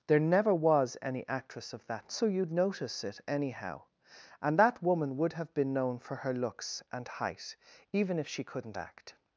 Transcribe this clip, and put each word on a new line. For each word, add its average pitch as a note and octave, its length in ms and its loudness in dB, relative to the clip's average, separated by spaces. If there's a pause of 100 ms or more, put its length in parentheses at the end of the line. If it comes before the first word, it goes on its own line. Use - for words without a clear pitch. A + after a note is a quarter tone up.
There D3+ 120 6
never F#3 340 4
was D#3 480 4
any C3 260 -6
actress - 460 -8
of A#2 140 -14
that A2 240 -8
so - 140 0
you'd F#3 260 0
notice F3 520 -2
it, G2+ 240 -8
anyhow, A#2+ 560 -4 (580)
and D3+ 160 2
that A#3 240 6
woman D#3+ 360 2
would E3 160 2
have D#3+ 200 -8
been C3+ 200 2
known B2+ 240 0
for C3+ 200 -8
her C3 160 -2
looks - 480 -4 (100)
and B2 160 -8
height - 480 -6 (360)
even F#3+ 260 0
if D3+ 100 -4
she - 160 -6
couldn't A2+ 340 -8
act. - 400 -12 (220)